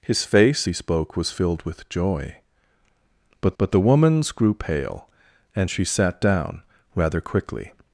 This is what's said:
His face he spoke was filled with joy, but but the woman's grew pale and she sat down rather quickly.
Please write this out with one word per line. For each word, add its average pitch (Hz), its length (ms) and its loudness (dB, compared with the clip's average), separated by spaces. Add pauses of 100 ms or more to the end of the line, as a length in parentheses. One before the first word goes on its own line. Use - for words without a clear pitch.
His - 240 -2
face 117 420 4
he 90 80 -2
spoke 82 440 -4
was 85 140 -4
filled 87 320 -2
with - 260 -12
joy, 87 480 -4 (1040)
but 95 160 2
but 95 140 0
the 95 100 4
woman's 151 500 4
grew 107 220 2
pale 65 560 -6 (460)
and 95 160 -2
she - 160 -2
sat 92 360 -2
down 95 420 -2 (340)
rather 82 240 0
quickly. - 520 -6 (200)